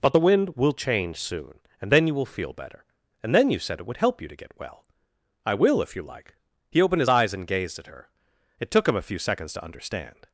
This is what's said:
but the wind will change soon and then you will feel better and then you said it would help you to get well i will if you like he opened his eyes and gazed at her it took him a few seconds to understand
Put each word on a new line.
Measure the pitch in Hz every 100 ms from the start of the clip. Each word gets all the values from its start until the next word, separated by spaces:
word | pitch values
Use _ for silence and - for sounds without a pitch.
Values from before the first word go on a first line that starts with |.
but | 143
the | 165
wind | 170 196 196
will | 123 143
change | 143 - 110 87 82
soon | - 87 65 - _ _
and | 101
then | 147 160
you |
will | 139 131
feel | - 76
better | - - - _ _ _ _
and | 110
then | 170 277
you | 107
said | - 82
it | 92
would | 123
help | 240 247
you | 76
to |
get | 73 - -
well | 65 - _ _ _ _ _ _
i | -
will | 104 214 262
if | 87
you | 98
like | 76 - - _ _ _ _
he | 151
opened | 185 175
his | 127
eyes | 123 110
and | 95 90
gazed | 95 90 -
at | -
her | 67 - _ _ _ _ _
it | -
took | 214 208
him | 107
a |
few | - 92
seconds | - 101 80
to | -
understand | 82 - - 98 62 _ -